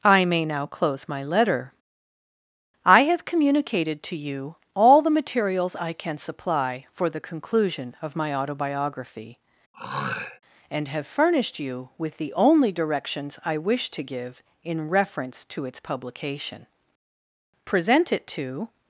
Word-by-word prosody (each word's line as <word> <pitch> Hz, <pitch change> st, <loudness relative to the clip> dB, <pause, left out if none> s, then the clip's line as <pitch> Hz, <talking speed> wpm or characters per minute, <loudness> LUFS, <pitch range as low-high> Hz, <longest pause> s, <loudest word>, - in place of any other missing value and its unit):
I 195 Hz, -3 st, +8 dB
may 170 Hz, -2 st, +2 dB
now 145 Hz, -2 st, -3 dB
close 145 Hz, -3 st, -2 dB
my 140 Hz, -2 st, -6 dB
letter. 185 Hz, +12 st, +1 dB, 1.1 s
I -, -, +11 dB
have 345 Hz, +4 st, +2 dB
communicated 280 Hz, -, +1 dB
to 180 Hz, -, -5 dB
you 145 Hz, 0 st, -8 dB, 0.2 s
all 245 Hz, +9 st, +9 dB
the 320 Hz, -, +1 dB
materials 205 Hz, -, 0 dB
I 170 Hz, -1 st, -4 dB
can 160 Hz, -2 st, -7 dB
supply 140 Hz, -5 st, -3 dB
for 175 Hz, -2 st, -2 dB
the 155 Hz, -1 st, -8 dB
conclusion 160 Hz, -, -2 dB
of 155 Hz, -2 st, -8 dB
my 155 Hz, -2 st, -2 dB
autobiography, 140 Hz, -4 st, -5 dB, 1.3 s
and 150 Hz, -2 st, -4 dB
have 150 Hz, -1 st, -5 dB
furnished 290 Hz, -, +2 dB
you 130 Hz, -2 st, -7 dB
with 160 Hz, -2 st, -6 dB
the 155 Hz, -3 st, -6 dB
only 270 Hz, -5 st, +6 dB
directions 150 Hz, -3 st, -4 dB
I 160 Hz, -1 st, -1 dB
wish 215 Hz, +11 st, -1 dB
to 155 Hz, -, -5 dB
give 125 Hz, -2 st, -10 dB, 0.2 s
in 160 Hz, -2 st, -5 dB
reference 190 Hz, -11 st, -1 dB
to 155 Hz, -, -7 dB
its 130 Hz, -, -9 dB
publication. 135 Hz, +3 st, -7 dB, 1.0 s
Present 245 Hz, -, +3 dB
it -, -, -1 dB
to 145 Hz, -, -6 dB
155 Hz, 135 wpm, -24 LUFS, 140-195 Hz, 1.3 s, I